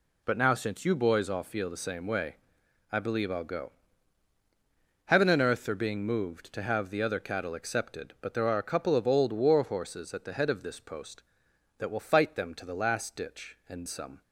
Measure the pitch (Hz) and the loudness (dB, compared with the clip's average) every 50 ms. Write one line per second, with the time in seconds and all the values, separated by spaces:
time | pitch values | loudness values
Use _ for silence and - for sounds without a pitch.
0 | _ _ _ _ _ - 110 107 127 131 123 - - 113 95 - - - - - | _ _ _ _ _ -2 2 4 4 4 4 2 0 -6 -6 -2 0 0 2 4
1 | 120 117 113 107 98 95 98 90 82 - - 107 95 87 87 - - 95 92 85 | 4 4 6 4 2 0 -2 -4 -4 -4 -4 -4 -4 -4 -6 -6 -6 -6 -6 -6
2 | 87 104 110 101 85 73 - _ _ _ _ _ _ _ _ _ _ _ - 107 | -4 -2 -2 -2 -2 -4 -8 _ _ _ _ _ _ _ _ _ _ _ -4 -2
3 | 101 113 110 110 104 92 92 87 82 78 90 82 65 - _ _ _ _ _ _ | -2 0 0 0 0 -2 -2 -4 -4 -6 -6 -8 -8 -10 _ _ _ _ _ _
4 | _ _ _ _ _ _ _ _ _ _ _ _ _ _ _ _ _ _ _ _ | _ _ _ _ _ _ _ _ _ _ _ _ _ _ _ _ _ _ _ _
5 | _ - 165 190 196 185 175 143 131 123 120 - - - 107 95 113 107 104 101 | _ 4 6 6 6 6 6 6 6 4 2 0 -2 -4 -2 -2 -2 -2 -2 -2
6 | 101 107 117 113 98 87 82 - - - - 113 98 120 113 107 101 92 104 101 | -2 -2 0 0 -2 -4 -6 -12 -18 -12 -10 -8 -2 0 0 -2 -2 -2 -2 -2
7 | 110 113 104 92 - - 101 95 87 87 82 85 - - - 120 - - - 80 | 0 0 0 -2 -4 -4 -4 -4 -4 -6 -8 -8 -10 -2 -2 -2 -2 -2 -10 -12
8 | 69 - - _ - 98 - 120 113 117 110 104 - - 165 170 - 180 156 123 | -12 -14 -16 _ -10 -6 -2 0 0 2 0 0 -2 -2 -4 -2 2 2 2 4
9 | 104 123 135 143 135 117 110 107 123 147 160 151 131 - 107 92 85 - - - | 4 4 4 4 4 2 0 2 4 4 4 4 4 0 -4 -4 -4 -6 -10 -12
10 | 82 - - 92 - 95 92 - 147 147 123 92 87 85 76 - _ - 82 76 | -10 -8 -10 -10 -8 -8 -4 -2 0 0 0 -2 -6 -10 -12 -12 _ -12 -12 -10
11 | 71 - - - _ _ _ _ _ _ _ _ _ _ _ _ 110 90 107 107 | -10 -14 -18 -20 _ _ _ _ _ _ _ _ _ _ _ _ -6 -6 -6 -8
12 | - - - 156 156 147 - - 92 85 82 - - 87 90 90 107 113 117 107 | 0 6 6 6 6 6 0 -6 -6 -6 -8 -12 -10 -8 -4 0 2 2 0 0
13 | - - _ - 87 80 _ - - - - _ _ - 92 87 87 85 - - | -4 -10 _ -6 -8 -8 _ -14 -16 -16 -18 _ _ -12 -10 -10 -10 -10 -10 -10
14 | 76 67 67 - _ _ | -10 -12 -14 -20 _ _